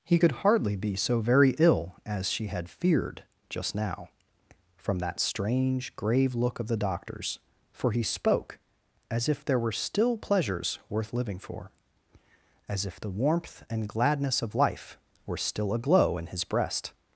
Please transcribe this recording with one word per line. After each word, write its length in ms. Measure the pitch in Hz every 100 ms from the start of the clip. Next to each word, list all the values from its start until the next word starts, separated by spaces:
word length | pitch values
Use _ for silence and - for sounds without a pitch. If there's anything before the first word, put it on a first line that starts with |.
He 160 | - 170
could 160 | 165
hardly 440 | 127 196 226 107 101
be 200 | 104 95
so 240 | - 120
very 340 | 113 131 139 -
ill 380 | 165 95 85 - -
as 240 | 104 95
she 160 | - 104
had 220 | 92 85
feared 560 | - 185 147 67 - - _ _
just 260 | - -
now 340 | 107 104 87 87 _ _ _ _ - _ _
from 220 | - 92
that 200 | 87 -
strange 760 | - - 101 127 131 131 123 -
grave 360 | 104 127 135
look 260 | 120 123 -
of 100 | 113
the 80 | 113
doctor's, 640 | 101 90 - - - - _ _ _
for 180 | - 127
he 120 | 117
spoke 560 | 110 - 220 - - - _ _ _ _ _
as 160 | 117 120
if 160 | 147
there 140 | - 127
were 140 | 117
still 440 | - - - 240 226
pleasures 600 | - 202 123 90 - - _
worth 240 | 107 107
living 260 | 120 120 95
for, 320 | - 98 104 _ _ _ _ _ _ _ _ _ -
as 160 | 95
if 140 | 95 -
the 100 | 104
warmth 540 | 92 139 170 - - -
and 200 | 113 107
gladness 520 | 107 127 143 139 -
of 140 | 110
life 420 | 113 135 - - - _ _
were 120 | - 87
still 360 | - - 104
aglow 440 | 113 127 180 82 87
in 100 | 85
his 180 | 90
breast. 480 | - 117 92 - - _ _